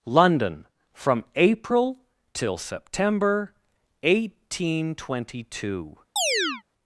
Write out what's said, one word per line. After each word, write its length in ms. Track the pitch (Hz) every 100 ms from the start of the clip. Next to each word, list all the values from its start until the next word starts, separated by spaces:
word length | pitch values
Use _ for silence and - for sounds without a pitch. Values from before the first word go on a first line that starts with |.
| -
London, 580 | 139 180 156 101 76 - _ _
from 320 | - - 120 -
April 640 | 135 180 220 - 240 254 254 _ _ _
till 240 | - 113 90
September, 960 | - 90 _ - 202 208 202 208 202 _ _ _ _ _
eighteen 920 | 147 208 220 _ _ - 170 160 160
twenty 640 | 156 - 123 117 123 113 -
two. 420 | 104 95 80 - _ - 622 466 359 247 _ _